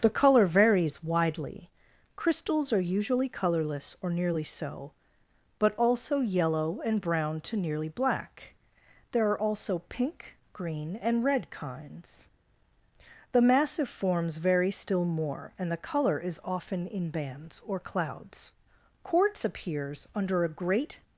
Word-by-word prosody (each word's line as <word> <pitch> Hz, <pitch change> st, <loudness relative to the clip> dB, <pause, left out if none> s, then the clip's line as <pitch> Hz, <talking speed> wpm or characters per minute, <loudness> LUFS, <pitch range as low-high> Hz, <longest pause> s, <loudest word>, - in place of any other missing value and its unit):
The 225 Hz, -, +7 dB
color 255 Hz, -2 st, +7 dB
varies 180 Hz, -5 st, +5 dB
widely; 165 Hz, 0 st, -1 dB, 0.5 s
crystals 310 Hz, -4 st, 0 dB
are 200 Hz, -, +4 dB
usually 210 Hz, +9 st, 0 dB
colorless 160 Hz, -, -1 dB
or 180 Hz, -, -3 dB
nearly 170 Hz, -2 st, 0 dB
so, 145 Hz, -2 st, -7 dB, 0.7 s
but 215 Hz, 0 st, +4 dB
also 245 Hz, +5 st, +2 dB
yellow 165 Hz, -5 st, +1 dB
and 220 Hz, -1 st, +1 dB
brown 160 Hz, -4 st, -1 dB
to 225 Hz, -, -4 dB
nearly 155 Hz, -4 st, -2 dB
black; 255 Hz, +12 st, -3 dB, 0.6 s
there 225 Hz, -3 st, +3 dB
are 210 Hz, -, +1 dB
also 210 Hz, -4 st, -2 dB
pink, 255 Hz, -, -5 dB, 0.2 s
green 165 Hz, -2 st, -6 dB
and 235 Hz, +2 st, 0 dB
red 275 Hz, -2 st, +1 dB
kinds. 145 Hz, +4 st, -12 dB, 1.0 s
The 245 Hz, -, +7 dB
massive 270 Hz, +3 st, +4 dB
forms 170 Hz, -4 st, -1 dB
vary 180 Hz, +2 st, +3 dB
still 185 Hz, -2 st, 0 dB
more, 160 Hz, -4 st, -3 dB
and 180 Hz, -2 st, -3 dB
the 170 Hz, -, -2 dB
color 290 Hz, -, 0 dB
is 175 Hz, -1 st, -6 dB
often 180 Hz, 0 st, -4 dB
in 185 Hz, -4 st, -4 dB
bands 155 Hz, 0 st, -7 dB
or 195 Hz, -4 st, -4 dB
clouds. -, -, -6 dB, 0.5 s
Quartz 390 Hz, +3 st, +2 dB
appears 145 Hz, -4 st, -5 dB
under 190 Hz, -4 st, +1 dB
a -, -, -1 dB
great 185 Hz, -, -2 dB
180 Hz, 135 wpm, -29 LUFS, 160-230 Hz, 1.0 s, The